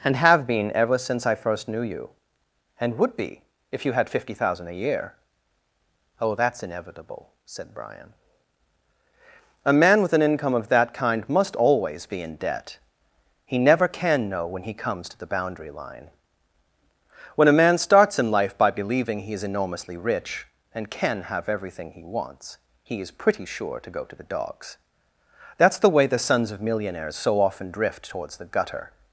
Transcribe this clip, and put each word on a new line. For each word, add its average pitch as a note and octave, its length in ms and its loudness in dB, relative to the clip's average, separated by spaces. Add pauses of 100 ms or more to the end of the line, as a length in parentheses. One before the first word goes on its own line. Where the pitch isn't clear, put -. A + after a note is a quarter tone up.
'And C3+ 120 2
have D#3 320 6
been G#2+ 260 0
ever A#2 240 2
since B2 280 -4
I A2+ 100 2
first G#2+ 320 -4
knew A2+ 160 -4
you, E2+ 260 -8 (720)
and A#2+ 180 -2
would A#3+ 180 0
be - 280 -8 (280)
if - 140 -8
you C3+ 60 0
had A#2+ 180 0
fifty A#2+ 240 -4
thousand F2+ 340 -4
a E2+ 60 -10
year!' F#2+ 400 -4 (1040)
'Oh, A2 140 -2
that's A#2+ 300 0
inevitable,' F2 680 -12 (160)
said - 280 -14
Brian. G#1+ 400 -16 (1500)
'A C#3 100 4
man F3+ 280 6
with F3 120 2
an D#3 100 4
income D3 320 2
of A2+ 140 -2
that A#2+ 240 4
kind A2+ 360 -2
must F#3 260 0
always A2+ 520 2
be F#2 140 -8
in D#2+ 160 -10
debt. C#2+ 420 -6 (680)
He B2+ 140 -2
never E3 280 6
can D#3 400 -2
know F2+ 200 -4
when F#2 160 -8
he A2 100 -10
comes G2 340 -8
to - 120 -18
the G#2+ 80 -12
boundary F#2 440 -6
line. C2+ 400 -16 (1200)
When D3+ 140 6
a D3 100 6
man E3+ 180 6
starts G3+ 420 6
in A#2 120 0
life G2+ 260 0
by G#2 140 4
believing G#2 520 -4
he G#2+ 100 -10
is G2+ 100 -6
enormously F#2+ 540 -6
rich, F#2+ 500 -4 (260)
and A2 180 -8
can A#2 320 -4
have F2+ 260 -6
everything F#2 440 -6
he F2 100 -20
wants, E2 540 -12 (260)
he G#2+ 180 -8
is F2+ 100 -10
pretty - 340 -2
sure D2 360 -10
to - 100 -16
go D2+ 140 -8
to - 100 -18
the - 80 -18
dogs. - 540 -10 (800)
That's F#3 220 6
the G3+ 100 6
way C#3+ 180 6
the A#2+ 120 0
sons A#2 340 2
of F#2+ 80 -10
millionaires G2 560 -4
so G#2 240 0
often F#2+ 280 0
drift G2+ 400 -6
towards E2+ 280 -10
the F2+ 80 -14
gutter.' - 480 -4 (200)